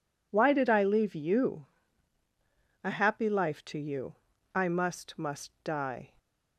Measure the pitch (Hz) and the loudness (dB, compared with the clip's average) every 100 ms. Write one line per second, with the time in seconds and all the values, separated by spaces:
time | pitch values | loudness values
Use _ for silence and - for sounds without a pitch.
0 | _ _ _ 202 262 277 247 214 196 214 | _ _ _ 4 4 4 4 4 4 2
1 | 208 165 147 220 262 156 135 _ _ _ | 0 -2 0 2 0 -4 -16 _ _ _
2 | _ _ _ _ _ _ _ _ 190 170 | _ _ _ _ _ _ _ _ -8 2
3 | 208 214 220 202 170 147 - 156 147 139 | 2 2 0 2 0 -4 -10 -8 -6 -6
4 | 101 - _ _ _ 190 180 170 180 - | -6 -12 _ _ _ -2 0 0 -2 -4
5 | - - 156 143 - _ - 151 135 120 | -16 -8 -8 -8 -14 _ -6 -4 -4 -8
6 | 139 _ _ _ _ | -14 _ _ _ _